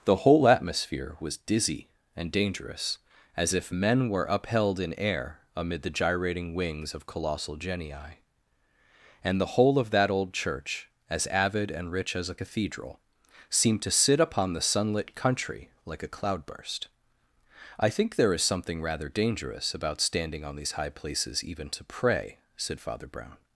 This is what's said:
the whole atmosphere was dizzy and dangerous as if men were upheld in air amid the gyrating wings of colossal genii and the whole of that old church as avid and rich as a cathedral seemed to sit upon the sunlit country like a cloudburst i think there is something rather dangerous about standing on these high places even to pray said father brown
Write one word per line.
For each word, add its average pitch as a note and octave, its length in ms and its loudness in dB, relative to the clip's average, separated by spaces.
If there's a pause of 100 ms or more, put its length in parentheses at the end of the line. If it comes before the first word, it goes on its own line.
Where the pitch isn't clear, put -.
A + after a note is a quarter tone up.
the G2 120 6
whole C#3 300 8
atmosphere D#2 720 2
was D#2 180 -6
dizzy - 520 -2 (260)
and E2+ 160 -6
dangerous - 680 -2 (400)
as E2+ 160 2
if F2+ 180 -2
men A2 380 2
were F#2+ 160 0
upheld G2+ 540 0
in F2 160 -2
air D#2+ 460 -4 (140)
amid E2+ 280 -4
the F2+ 80 -4
gyrating F2 640 -2
wings D#2 400 -4
of D#2 100 -14
colossal D2+ 500 -4
genii D#2 640 -8 (1040)
and F#2+ 160 2
the F#2 140 0
whole C#3 240 6
of A#2 140 0
that G2+ 180 6
old F#2+ 240 0
church - 560 -6 (180)
as E2 200 -2
avid G2 420 2
and E2+ 220 -6
rich F#2 240 -4
as F2+ 160 -4
a - 100 -10
cathedral - 600 -4 (480)
seemed A2 340 4
to G2 80 -2
sit C#3+ 300 6
upon F#2+ 320 2
the E2 80 -2
sunlit G#2 560 0
country - 520 0 (160)
like D#2+ 180 -8
a - 120 -10
cloudburst - 720 -6 (880)
i A2 120 2
think G#3+ 300 0
there G#2 180 4
is D#2+ 80 0
something E2+ 400 -2
rather D2+ 260 -4
dangerous G#2+ 640 -2
about D2+ 280 -4
standing D#2+ 440 -2
on D2 120 -8
these D2 160 -6
high D2 180 -4
places - 520 -6
even D#2 280 -8
to - 120 -10
pray F2+ 540 0 (180)
said - 240 -6
father - 280 -8
brown - 300 -14 (200)